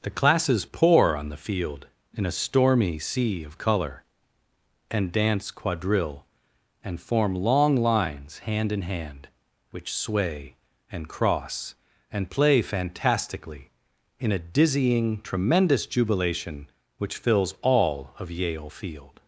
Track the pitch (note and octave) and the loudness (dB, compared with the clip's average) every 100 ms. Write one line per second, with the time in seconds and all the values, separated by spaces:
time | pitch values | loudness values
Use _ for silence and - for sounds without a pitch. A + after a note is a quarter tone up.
0 | - - C#3 E3 - A2+ - - E3+ E3 | -8 2 4 4 2 0 0 2 6 8
1 | F2+ D2+ D2+ D2+ - F#2 E2 C#2+ - _ | 6 2 -4 -8 -4 -2 -2 -6 -16 _
2 | _ - F#2 - - C3+ C3 B2+ F#2+ D#2 | _ -4 -2 -2 0 2 4 4 2 -2
3 | - C3 A#2+ F#2 D2+ - A2 G#2 D2+ C#2 | -4 -2 -2 -4 -8 -4 0 0 0 -8
4 | _ _ _ _ _ _ _ _ _ A2 | _ _ _ _ _ _ _ _ _ -2
5 | F#2+ G#2+ G#2+ G#2 - - G#2 F2 F2+ G2+ | 0 0 0 0 -6 -6 -4 -4 0 0
6 | D#2+ C#2+ _ _ _ _ _ _ G#2 E2+ | -2 -6 _ _ _ _ _ _ -10 -10
7 | - A#2 G#2 F#2 G2+ C#3 D3 C3+ A#2 A2+ | -2 0 0 0 0 2 4 2 2 2
8 | E2+ C#2+ C#2+ - - G#2+ G#2+ G2+ F2+ F2+ | 0 -6 -14 -12 -6 -4 -2 -4 -4 -6
9 | D#2 C#2 C#2 _ _ _ _ F2+ - - | -8 -12 -20 _ _ _ _ -14 -8 -8
10 | - G#2+ F2+ D2 C#2+ _ _ _ _ F2+ | -2 0 -2 -4 -12 _ _ _ _ -10
11 | D#2 - A2 D#2 C2+ - - - _ _ | -8 0 0 0 -4 -10 -12 -16 _ _
12 | _ G#2 F#2 - D3 C3+ G2 G2 F2+ - | _ -6 -4 2 4 4 2 -4 -4 0
13 | C3 A2 - - - C#2+ C#2+ _ _ _ | 0 0 -4 -10 -10 -14 -16 _ _ _
14 | _ _ A#2 G2 E2 G#2+ D#3+ C3+ B2+ A#2+ | _ _ -2 -2 -2 2 2 2 2 2
15 | A2+ G#2+ - F#2 G2 F3 F#3 C3 - B2 | 0 -4 -4 -2 2 2 4 2 0 0
16 | A2 F#2+ F2+ E2 - D2 C#2+ _ _ _ | 2 2 0 -2 -8 -10 -14 _ _ _
17 | G2+ - A#2+ G#2+ F#2 - C3 B2+ E2+ C#2+ | -6 -2 2 2 2 -2 2 4 2 -2
18 | C#2 - F2 F2 F2 D#2+ D2+ - F#2 D2+ | -10 -12 -8 -4 -4 -4 -10 -10 -10 -10
19 | C#2+ - | -16 -20